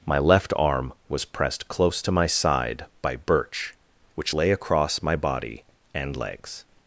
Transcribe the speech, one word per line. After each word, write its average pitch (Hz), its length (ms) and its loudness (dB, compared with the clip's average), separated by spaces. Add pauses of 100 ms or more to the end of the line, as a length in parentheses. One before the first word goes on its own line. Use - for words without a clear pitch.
My 73 140 2
left 87 360 4
arm 67 380 0 (140)
was 71 180 -4
pressed - 420 -4
close - 340 2
to - 100 -2
my 87 160 4
side 62 580 0 (160)
by 65 140 -2
birch, - 600 -2 (400)
which - 200 -4
lay 78 180 2
across 78 520 0
my 78 120 2
body 62 500 -4 (300)
and 69 220 -6
legs. - 480 -10 (240)